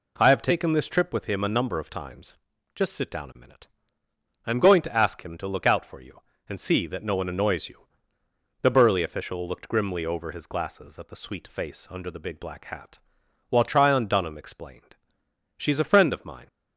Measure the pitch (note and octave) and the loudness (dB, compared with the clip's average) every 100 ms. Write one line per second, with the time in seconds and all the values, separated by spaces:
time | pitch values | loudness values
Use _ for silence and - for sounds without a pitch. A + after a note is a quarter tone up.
0 | _ - A#2+ C3 - E3+ E3 D#3 - - | _ 2 4 4 2 0 2 0 0 0
1 | F3 A2 - G2 G2+ A2 B2+ E2+ D2+ F#2 | 0 -4 -2 -2 0 0 0 -4 -6 -10
2 | C#2 B1+ - - _ _ _ - F#3+ - | -10 -14 -20 -20 _ _ _ -6 -4 -4
3 | C3 D#2+ C#2 - A#1+ - - _ _ _ | -6 -6 -12 -16 -20 -20 -20 _ _ _
4 | _ _ _ _ - B2 F3+ F#3+ - A2+ | _ _ _ _ -6 4 6 6 4 2
5 | G#2 - F2 E2 G2 F#2+ B2 G#2 - C#2 | 0 0 -12 -8 -6 0 2 0 -2 -18
6 | C2 - _ _ _ G2+ - D3+ E2 F2 | -18 -20 _ _ _ -10 0 0 0 -6
7 | G#2+ F#2+ F#2 F2+ G#2 F2+ - - _ _ | -2 -2 0 0 0 -2 -6 -16 _ _
8 | _ _ _ _ _ _ B2+ A#2+ A#2 F#2+ | _ _ _ _ _ _ 2 6 4 4
9 | E2 G2 - F2+ F2 F2 - A2+ G2+ F2+ | 0 -4 -6 -6 -6 -6 -2 -2 0 -4
10 | E2 E2+ E2 E2 - F2+ D#2+ - - - | -2 -4 -6 -10 -6 -6 -6 -10 -18 -16
11 | - - - F#2 - - E2 - - F#2 | -14 -12 -10 -10 -10 -8 -8 -10 -12 -10
12 | F2+ E2+ F2 D#2+ E2 C#2+ - D2+ - - | -10 -8 -10 -10 -12 -12 -14 -14 -16 -20
13 | _ _ _ _ _ A#2+ A#2 D3 C#3+ C3+ | _ _ _ _ _ 0 2 4 4 4
14 | G#2+ G2+ E2+ D2+ - - D2+ C2 _ - | 2 0 -2 -10 -16 -14 -16 -18 _ -20
15 | _ _ _ _ _ _ - C#3+ D#3 G3+ | _ _ _ _ _ _ -2 0 4 6
16 | E3 F#2+ - C2+ - _ _ | 6 0 -8 -16 -20 _ _